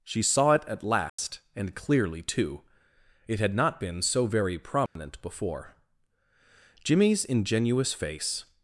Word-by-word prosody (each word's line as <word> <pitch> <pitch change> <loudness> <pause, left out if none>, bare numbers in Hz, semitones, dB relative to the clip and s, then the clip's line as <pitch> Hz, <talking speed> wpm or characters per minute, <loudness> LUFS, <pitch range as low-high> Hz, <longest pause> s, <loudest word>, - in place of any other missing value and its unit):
She 110 - -3
saw 140 +6 +6
it 150 0 +4
at - - -8
last, 105 -4 -2
and 95 -2 -7
clearly 100 - 0
too; - - -3 0.7
it 110 -1 -3
had 105 -2 +1
not 110 - +1
been 90 -2 -6
so 125 +7 +3
very 100 -6 0
prominent - - -4
before. - - -8 1.1
Jimmy's 205 +6 +4
ingenuous 120 +3 +1
face 75 +1 -4
110 Hz, 130 wpm, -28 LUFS, 95-135 Hz, 1.1 s, saw